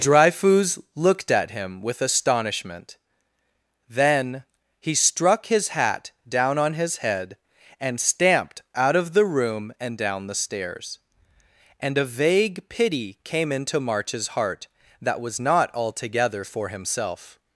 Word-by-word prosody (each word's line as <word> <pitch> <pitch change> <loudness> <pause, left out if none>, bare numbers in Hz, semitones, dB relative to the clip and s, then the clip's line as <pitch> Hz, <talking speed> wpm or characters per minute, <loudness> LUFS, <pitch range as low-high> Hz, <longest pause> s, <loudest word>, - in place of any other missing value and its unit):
Dryfoos 175 +6 +6 0.2
looked 185 +5 +2
at - - +2
him 95 -4 -9
with 120 +2 -5
astonishment; 110 -8 0 0.9
then 135 0 +1 0.3
he 160 -1 -3
struck 190 +9 +5
his 215 -3 +2
hat - - -1 0.2
down 125 +4 +1
on 150 +1 +1
his 170 +1 -2
head, 95 +1 -4 0.4
and 130 -3 -3
stamped 180 0 +3
out 130 +5 +2
of 175 -2 +1
the 210 +2 +6
room 115 - -2
and 120 -2 -7
down 100 -3 -3
the 100 - -9
stairs; - - -5 0.8
and 140 +1 -1
a 140 - +2
vague 180 - +1
pity 130 - -2
came 160 -2 -2
into 140 +3 -2
March's 110 -3 -3
heart - - -4 0.3
that - - -3
was 120 -2 -5
not 165 +8 +3
altogether 115 -2 -2
for 105 0 -7
himself. 95 -2 -5
130 Hz, 135 wpm, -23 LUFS, 110-165 Hz, 0.9 s, Dryfoos